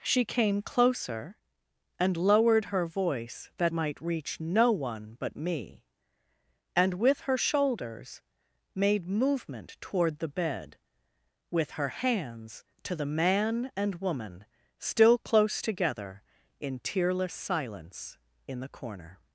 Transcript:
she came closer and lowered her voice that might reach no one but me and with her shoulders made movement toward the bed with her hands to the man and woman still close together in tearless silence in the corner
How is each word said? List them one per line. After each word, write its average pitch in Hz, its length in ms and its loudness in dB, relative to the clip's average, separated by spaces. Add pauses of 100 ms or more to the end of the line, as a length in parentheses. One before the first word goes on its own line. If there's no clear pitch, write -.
she 240 220 2
came 208 360 0
closer 202 760 0 (600)
and 180 180 2
lowered 220 480 4
her 180 220 -2
voice 160 680 -4
that 170 160 2
might 156 320 -2
reach 165 380 -4
no 208 320 4
one 117 480 -4
but 131 160 -4
me 139 480 -6 (880)
and 180 200 4
with 233 260 2
her 254 180 -2
shoulders 139 840 -2 (520)
made 196 320 2
movement 208 760 -2
toward 165 380 0
the 160 100 -4
bed 123 480 -4 (760)
with 165 220 0
her 147 160 -2
hands 123 760 -4 (180)
to - 140 -4
the 147 100 -2
man 202 720 0
and 196 240 -2
woman 117 440 -6 (340)
still 226 400 6
close - 440 2
together 113 600 -4 (380)
in 135 200 -4
tearless 185 520 -2
silence 107 840 -6 (300)
in 127 120 -6
the 131 80 -6
corner 92 520 -10 (140)